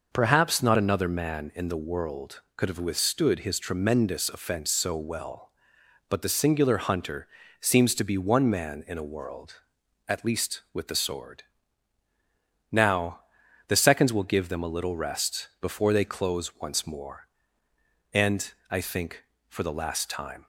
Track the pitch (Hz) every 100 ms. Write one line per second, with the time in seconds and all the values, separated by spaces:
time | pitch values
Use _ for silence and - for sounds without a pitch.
0 | _ - 117 147 165 - 123 110 101 98
1 | 90 87 82 78 76 - 87 82 78 87
2 | 82 69 71 - _ - 95 85 87 78
3 | - - 151 87 98 87 - 92 101 123
4 | 107 80 - - - 87 76 - 92 80
5 | 78 80 67 65 - _ _ _ _ _
6 | _ 98 95 - 143 147 135 104 - 92
7 | - 71 - - - _ - 123 120 -
8 | 107 95 92 123 131 92 78 73 82 82
9 | 76 76 65 64 - - _ _ _ _
10 | - 101 113 113 - - _ 87 - 80
11 | - 69 62 - _ _ _ _ _ _
12 | _ _ _ _ _ _ _ 107 107 92
13 | 85 - _ _ _ _ - 101 - 139
14 | 135 110 92 98 87 87 85 82 90 85
15 | 73 71 - - - _ 90 - 104 104
16 | 98 - 95 87 82 _ 82 71 - 73
17 | 69 67 - _ _ _ _ _ _ _
18 | _ 104 101 101 - - _ 92 - 95
19 | 85 - _ _ _ - 82 76 80 -
20 | - - 71 65